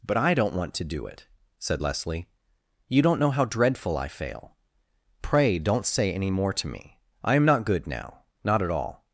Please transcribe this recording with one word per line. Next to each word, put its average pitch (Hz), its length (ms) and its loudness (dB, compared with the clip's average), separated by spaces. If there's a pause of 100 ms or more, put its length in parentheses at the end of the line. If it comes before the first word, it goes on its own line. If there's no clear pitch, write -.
"But 104 120 0
I 147 160 2
don't 107 220 2
want 87 200 -2
to - 80 -4
do 73 220 -4
it," - 220 -14 (320)
said 73 240 -4
Leslie; 82 460 -4 (600)
"you 131 140 4
don't 160 180 4
know 143 100 2
how 135 140 0
dreadful 113 540 0
I 69 100 -4
fail. - 480 -10 (680)
Pray, 135 360 2
don't 101 280 0
say 101 260 0
any 95 180 -2
more 95 240 0
to - 140 -6
me. - 320 -12 (240)
I 120 120 2
am 147 80 6
not 143 200 4
good 95 220 0
now, - 360 -10 (220)
not 104 180 2
at 87 80 -2
all. 71 440 -6